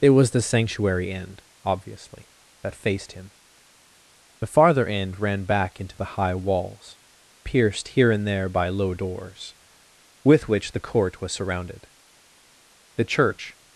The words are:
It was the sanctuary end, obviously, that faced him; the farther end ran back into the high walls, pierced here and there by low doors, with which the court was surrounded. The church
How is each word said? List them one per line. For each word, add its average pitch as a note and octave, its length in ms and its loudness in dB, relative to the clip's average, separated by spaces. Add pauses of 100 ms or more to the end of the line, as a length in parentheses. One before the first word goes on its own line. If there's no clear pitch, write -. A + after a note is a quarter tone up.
It C#3+ 100 8
was C3 200 6
the A#2+ 100 2
sanctuary G2 720 0
end, F#2+ 320 -12 (200)
obviously, - 680 -6 (320)
that G2 100 -6
faced - 380 -6
him; F#2 220 -18 (1040)
the A#2 80 -6
farther D3+ 400 4
end F#2+ 320 -4
ran G2+ 240 -2
back G2 360 -2
into F#2+ 160 -10
the - 220 -8
high F#2 160 0
walls, F#2+ 640 -4 (460)
pierced A2+ 460 0
here B2 200 4
and G#2 160 0
there G2 240 -2
by F2+ 200 0
low F#2+ 260 -2
doors, F#2 640 -10 (680)
with D3+ 240 6
which G2+ 240 -2
the - 80 -6
court G2 400 -2
was F#2 140 -8
surrounded. F2+ 560 -8 (1080)
The A2+ 100 0
church - 520 -4 (180)